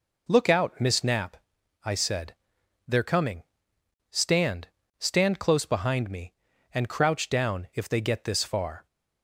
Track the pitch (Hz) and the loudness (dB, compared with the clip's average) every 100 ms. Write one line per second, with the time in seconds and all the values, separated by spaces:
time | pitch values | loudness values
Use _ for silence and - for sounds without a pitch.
0 | _ _ - 233 - 170 170 - 123 - | _ _ 2 4 6 2 2 0 0 0
1 | 123 117 90 - _ _ _ _ 110 104 | 0 -2 -4 -12 _ _ _ _ -6 -4
2 | - 95 82 - _ _ _ _ - 120 | -2 -4 -8 -18 _ _ _ _ -2 -2
3 | - 175 139 87 _ _ _ _ _ _ | 0 -2 -2 -6 _ _ _ _ _ _
4 | _ - - 170 160 90 - _ _ _ | _ -6 0 2 0 -4 -12 _ _ _
5 | - 180 190 190 - 156 - 107 113 131 | -2 2 2 2 2 2 2 -2 0 -2
6 | 107 95 85 _ _ _ _ 127 120 - | -2 -6 -10 _ _ _ _ -4 -4 2
7 | 151 160 - 127 123 95 92 - - 117 | 2 2 -2 0 0 -4 -6 -8 -2 -2
8 | 110 113 - 101 - 104 85 78 _ _ | 0 -2 -2 -4 -2 -2 -4 -8 _ _
9 | _ _ | _ _